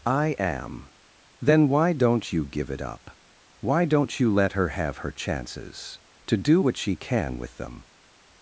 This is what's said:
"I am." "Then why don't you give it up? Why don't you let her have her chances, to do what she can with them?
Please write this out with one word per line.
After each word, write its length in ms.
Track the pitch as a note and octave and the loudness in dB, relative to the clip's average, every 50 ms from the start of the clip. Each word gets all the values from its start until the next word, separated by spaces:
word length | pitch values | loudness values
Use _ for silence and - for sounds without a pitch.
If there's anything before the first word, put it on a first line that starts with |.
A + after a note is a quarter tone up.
| - | 0
"I 240 | A#2+ C3 C#3+ D3+ D#3 D3 - | 0 2 2 2 0 0 0
am." 500 | G2 F2 D2 B1+ B1+ A#1 - A#1+ C#2 - _ _ _ _ _ _ _ _ _ _ | -2 -2 -2 -4 -6 -8 -10 -12 -14 -16 _ _ _ _ _ _ _ _ _ _
"Then 280 | A#2+ C3+ D3+ D#3 D#3 | 2 4 6 6 6
why 260 | C3+ C3+ D3 D#3+ F3+ E3+ | 4 4 2 2 0 2
don't 400 | C3+ B2 A#2 A#2+ A#2 - - - | 2 2 2 2 2 0 -2 -4
you 140 | E2 D2+ | -4 -4
give 240 | C#2 C#2 D2 C#2 B1 | -2 -4 -6 -4 -4
it 100 | C#2 - | -4 -6
up? 340 | C#2+ A#1+ A1 - _ - - _ _ _ _ _ _ _ _ _ | -6 -8 -10 -12 _ -20 -20 _ _ _ _ _ _ _ _ _
Why 260 | - G#2 C#3 E3 F3 | -2 0 0 2 2
don't 340 | D3+ D3+ D3 C#3+ - - - | 2 2 2 2 0 0 2
you 140 | B2+ A2+ G2+ | 2 4 4
let 200 | G2+ G2 F#2+ - | 4 2 2 2
her 160 | G2 F#2 D#2+ | 0 0 0
have 360 | D2 E2+ E2 D2+ C#2 - - | 0 -2 -2 -4 -4 -6 -8
her 60 | D2+ | -10
chances, 880 | - - - - E2 C2+ A#1+ A#1+ - C2 G#1+ - - - - - - - _ _ _ _ _ | -8 -6 -6 -4 -4 -4 -6 -8 -12 -12 -14 -14 -14 -14 -14 -16 -16 -18 _ _ _ _ _
to 120 | - A2+ | -2 -2
do 220 | G2+ F2+ - D#3 | 2 4 4 4
what 200 | F#3 F3+ C3 G2+ | 6 6 2 0
she 180 | - - G#2 F#2 | 0 -2 -2 -2
can 420 | - - - B2+ A2+ D#2+ C2+ B1 | -4 -2 -2 -2 0 0 -2 -4
with 200 | A#1+ A#1+ A#1 - | -6 -8 -10 -8
them? 260 | - - A#1 B1 C2 C2 _ _ _ _ _ _ _ _ _ _ _ | -10 -10 -10 -10 -16 -20 _ _ _ _ _ _ _ _ _ _ _